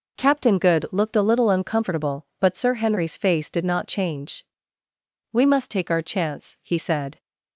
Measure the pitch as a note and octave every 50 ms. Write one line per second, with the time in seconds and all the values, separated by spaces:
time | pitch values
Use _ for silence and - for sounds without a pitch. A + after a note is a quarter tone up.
0 | _ _ _ - - C#4 D4 - - A#3+ G3+ F3 - F3+ E3+ D#3+ - - - F#3+
1 | G#3+ G#3+ - A3 G3+ G#3 A3+ B3 A#3+ G#3+ F#3+ F#3 F#3 - - A3+ A3+ - E3 D3+
2 | D3+ C#3+ C#3 C#3 _ _ _ _ - F#3 - - - B3 B3+ A3 A3 A3+ G#3 G3+
3 | E3 D#3+ - - - G3 F3 D#3 D#3 - - E3+ F3 F3+ F3+ F3+ - - - G#3
4 | F#3+ F3 D3+ C#3 C#3+ - - - _ _ _ _ _ _ _ _ _ _ _ _
5 | _ _ _ _ _ _ - A3+ C#4 C#4+ C#4 C4+ - - - G3 F3 - E3+ E3
6 | D#3+ - - G3+ E3+ D#3 D3 - - - - _ _ - F3 D#3+ - - D#3+ D3
7 | C#3 C3+ - _ _ _ _ _ _ _ _